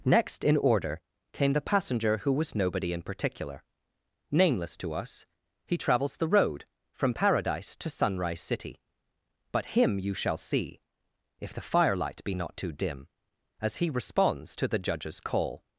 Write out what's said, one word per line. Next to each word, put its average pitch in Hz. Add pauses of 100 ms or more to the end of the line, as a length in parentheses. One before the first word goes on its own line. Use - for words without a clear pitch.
Next 180
in 151
order 85 (320)
came 139
the 147
passenger 113
who 143
was 143
nobody 90
in 85
particular. 78 (680)
Nameless 143
to 80
us, - (400)
he 175
travels 131
the 160
road 127 (260)
from 127
Paradise 101
to -
Sunrise 90
City. - (720)
But -
him 131
you 98
shall 85
see, - (600)
if -
the 95
firelight 98
be 95
not 90
too 87
dim, 73 (540)
as 110
he 175
responds 123
to 131
the 107
Judge's 80
call. 78 (140)